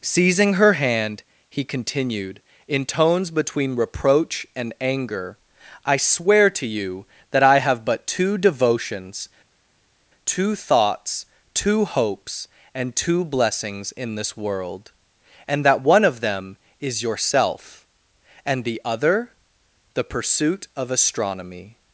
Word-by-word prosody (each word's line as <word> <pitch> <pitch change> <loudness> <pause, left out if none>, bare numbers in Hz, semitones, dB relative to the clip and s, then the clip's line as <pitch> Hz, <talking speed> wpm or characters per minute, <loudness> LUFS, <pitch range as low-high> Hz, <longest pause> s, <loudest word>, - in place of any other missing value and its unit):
Seizing 185 +3 +4
her 210 +2 +7
hand 115 - -1 0.2
he 140 - -5
continued, 120 -6 -5 0.3
in 135 -2 -1
tones 165 +6 +2
between 145 -4 -2
reproach 135 +6 +1
and 120 -3 -6
anger, 130 -9 -4 0.5
'I 140 0 +3
swear 200 +8 +5
to 150 -8 -5
you 100 -4 -6 0.2
that 135 -1 +3
I 135 +1 +8
have 130 -5 0
but - - -2
two 195 +3 0
devotions, 120 - 0 1.0
two 195 +4 0
thoughts, - - 0 0.3
two 210 +1 +2
hopes, 105 - -3 0.3
and 125 -2 -6
two 175 +4 +1
blessings 105 - -2
in 120 -4 -8
this 105 0 -5
world, 100 -4 -7 0.6
and 145 0 -1
that 135 0 +5
one 200 +9 +6
of 125 -11 +2
them 95 -4 -4 0.2
is 125 -5 -3
yourself!' 115 -4 -1 0.6
'And 135 -3 -1
the 115 -2 -5
other?' 165 - 0 0.6
'The - - -1
pursuit 165 +5 -1
of 130 -2 -6
astronomy.' 95 -3 -1
130 Hz, 125 wpm, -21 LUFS, 110-160 Hz, 1.0 s, I